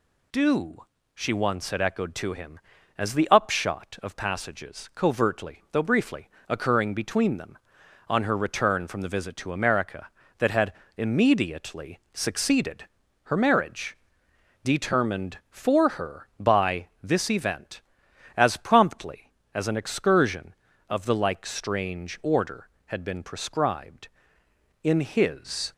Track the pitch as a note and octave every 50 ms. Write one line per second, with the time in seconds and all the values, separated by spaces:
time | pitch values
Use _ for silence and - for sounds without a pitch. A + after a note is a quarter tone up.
0 | _ _ _ _ _ _ - - C#4+ D4+ C#4 G3+ F2+ E2 D#2+ - - _ _ _
1 | _ _ _ - - - A2+ G#2 G#2 G2+ F#2+ F2+ - - G#2 F#2 F#2+ F#2+ - -
2 | F#2 E2+ F2 - - G2 F2 E2 E2+ D2+ D#2 E2 _ _ _ _ _ _ _ -
3 | G#2 G#2 B2 D3 D#3+ - - G#2+ - - - - - G2+ D#2 - - _ - -
4 | - G2+ - - A2 G2+ F#2+ F2 - F#2+ D2+ - D2+ - - - - - _ -
5 | F#3 E3 B2+ A#2+ A#2+ G#2 F#2+ - - D#2+ D2 - _ _ - D3+ D#3 F3+ A#3+ A#3
6 | - - - D2 - _ _ - _ - - A2+ - C3 A#2+ A#2 G#2+ G#2 G2+ G#2
7 | A2 - - A3 A3+ G3+ A#2+ E2 E2+ - - - _ _ _ _ - - - _
8 | _ - A2+ A2+ G#2 G#2+ A2 G2 G#2 G2 - - A#2 G#2 G2 F#2 F2 F2 - G2+
9 | F#2+ F2+ G2 G2 F2+ F#2+ F2+ - - F#2+ F2 F#2 A2+ A#2+ A2 G2+ F2+ - - -
10 | - - _ _ _ _ _ _ A#2+ A2 A2 A2+ G#2+ F#2+ - - - _ _ -
11 | A2+ A2 A2+ D3+ A3+ C4+ C#4+ F#3+ G#2+ E2 D#2 D#2+ - - - E2 D2+ D2 F2 _
12 | _ _ _ - - A#2 - - - - - C4 - - - - - _ _ _
13 | _ _ _ _ _ - C#3+ F#3 A#3+ C#4+ C4 - D2+ D#2 - - - - - _
14 | _ _ _ _ _ _ _ _ _ _ _ _ _ B2 C#3+ - - - C3+ B2+
15 | A#2+ A2 G2+ F#2+ F#2+ F#2 - - _ _ _ - - B3 C4+ D#4 D#4+ D4 - -
16 | F2 D3+ - - - _ _ _ G2+ A2+ G#2+ G2+ F#2+ F#2 F#2 F2 F2 _ _ _
17 | - F#2+ D#3+ F#3 - - A3 G3 C#3+ G2+ E2+ C#2 - _ - - _ _ _ _
18 | _ _ _ _ - - - - A#2+ B2 - - _ - A3+ A#3 G#3 F3 - _
19 | - E2 - - _ _ _ _ _ _ _ G#2 G2 A2+ G#2+ A2 - - - -
20 | - G3 F#3+ F#3 C#3+ G#2+ F2+ E2+ - F2 - _ _ _ _ _ _ _ G#2 G#2
21 | F#2 B2 A#2 G#2+ G#2 G2 F#2+ - - - - - - G#2+ G2+ G2 F#2+ F#2 F2+ F2
22 | F2 F2 - - - D3+ D#3 B2+ F#2+ E2 D#2+ B1 - _ _ _ _ _ - G2
23 | F2 G2 F#2 F2+ F2 - - - - - - D#3 D3+ B2+ F2+ D2 C2+ - - -
24 | - - _ _ _ _ _ _ _ _ _ _ _ _ _ _ - D#3 D#3+ D#3+
25 | C#3+ - - A3+ F#3+ - C#2+ C2 - - - - - - _